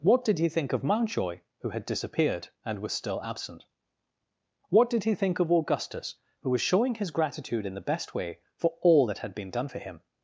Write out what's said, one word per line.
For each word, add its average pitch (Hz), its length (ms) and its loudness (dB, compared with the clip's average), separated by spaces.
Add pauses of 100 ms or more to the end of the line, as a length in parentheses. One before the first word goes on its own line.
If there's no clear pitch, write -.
What 226 240 4
did 185 140 2
he 165 100 2
think 156 240 0
of 117 100 0
Mountjoy, 135 580 0 (200)
who 120 80 -2
had 107 160 -4
disappeared 113 640 -2 (180)
and 107 140 -4
was 101 120 -6
still 98 320 -4
absent? 110 420 -10 (1040)
What 240 200 6
did 233 140 0
he 220 100 0
think 190 280 0
of 165 100 2
Augustus, - 640 -2 (280)
who 135 80 -2
was 123 100 2
showing 233 340 2
his 190 160 -4
gratitude 139 540 -2
in 95 100 -4
the 95 60 -6
best - 340 -4
way 87 240 -4 (180)
for - 240 0
all 151 280 6
that 101 120 -4
had 95 140 -8
been 98 160 -8
done 107 200 -4
for 101 120 -8
him? 92 220 -10 (240)